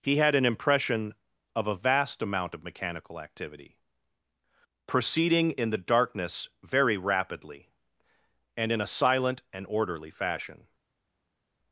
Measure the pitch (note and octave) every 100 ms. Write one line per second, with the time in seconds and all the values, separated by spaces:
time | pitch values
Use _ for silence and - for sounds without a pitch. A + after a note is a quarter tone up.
0 | - C#3+ D3+ C#3+ B2+ A2+ - C#3 - A2+
1 | G#2+ - _ _ _ A#2 G#2 F#2+ B2 C3+
2 | C#3 - G#2+ G2 F2 E2 F2+ - F2+ E2+
3 | - E2+ D2+ - D#2+ D2 C#2+ _ _ _
4 | _ _ _ _ _ _ _ _ - C3
5 | - D#3+ E3+ E3 E3 C#3 A2+ G#2+ F2+ A#2+
6 | B2 G2+ F2 - - _ - C3 C3 G2+
7 | F#2+ F#2+ F#2+ E2+ D#2 C#2+ _ _ _ _
8 | _ _ _ _ _ - A2+ A2+ G2 -
9 | C3+ C3 B2+ B2+ _ F#2+ G2 G#2+ G2 E2
10 | D#2 - F#2 E2 - D#2 - _ _ _
11 | _ _ _ _ _ _ _